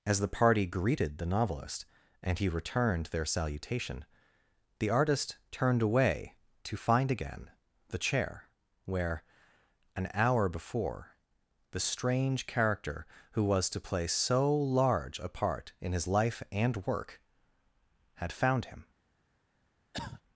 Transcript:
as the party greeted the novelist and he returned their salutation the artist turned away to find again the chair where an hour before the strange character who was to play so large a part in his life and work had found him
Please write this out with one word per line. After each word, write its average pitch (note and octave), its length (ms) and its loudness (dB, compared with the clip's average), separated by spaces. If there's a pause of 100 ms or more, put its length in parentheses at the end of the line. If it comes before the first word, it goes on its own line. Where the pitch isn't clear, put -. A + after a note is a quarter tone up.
as G2+ 140 2
the G2+ 80 0
party G#2+ 380 4
greeted F2+ 540 0
the E2+ 60 -4
novelist F2+ 600 -2 (380)
and F#2 160 0
he G2 100 2
returned E2 580 0
their D#2+ 180 -2
salutation D2 800 -4 (760)
the G#2+ 100 0
artist C#3 480 2 (140)
turned B2 300 2
away A2 540 2 (280)
to - 140 -8
find B2+ 340 2
again - 400 -6 (380)
the - 100 -6
chair - 480 -2 (380)
where F2 380 -2 (720)
an F#2 180 -4
hour A2+ 360 2
before D#2+ 680 -6 (540)
the - 80 -4
strange C3 680 0
character G2+ 580 0 (280)
who A2 100 2
was G2 260 4
to - 100 -6
play F2 280 -2
so C3+ 460 2
large C3 680 2
a F2 100 -6
part - 500 -4
in F#2 140 -2
his E2+ 140 0
life G#2+ 340 2 (100)
and G#2+ 360 0
work - 340 -4 (920)
had - 180 -6
found C3 320 2
him - 200 -16 (1500)